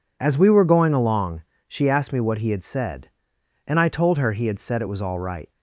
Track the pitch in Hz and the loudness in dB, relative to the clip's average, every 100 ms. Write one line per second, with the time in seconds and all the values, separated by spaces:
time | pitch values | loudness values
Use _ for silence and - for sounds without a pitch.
0 | _ _ 143 139 202 208 175 170 165 139 | _ _ -2 4 6 6 6 4 4 2
1 | 117 110 90 82 - _ _ - 139 139 | 2 0 -2 -8 -14 _ _ -2 0 0
2 | 139 131 110 110 110 101 - 139 110 65 | -2 -2 -2 -2 -2 -4 -4 -6 -6 -8
3 | - _ _ _ _ _ - 160 165 - | -16 _ _ _ _ _ -2 0 0 0
4 | 170 151 123 104 117 101 - 117 104 101 | 0 2 -2 -2 -4 -4 -4 -4 -4 -6
5 | 98 90 92 87 - _ | -6 -6 -6 -8 -14 _